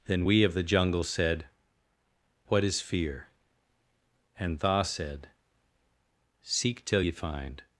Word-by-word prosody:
Then 95 -4 0
we 105 +3 +6
of 95 -4 +4
the 95 -1 -1
jungle 90 -1 +2
said, 85 -2 -1 1.0
'What 100 -1 +3
is 100 0 +1
Fear?' 80 -10 -4 1.1
And 80 -4 -4
Tha 100 +2 +3
said, 75 -3 -6 1.1
'Seek 120 - -1
till 100 -3 +3
ye 90 -3 +1
find. 75 -5 -9
90 Hz, 125 wpm, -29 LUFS, 80-100 Hz, 1.1 s, we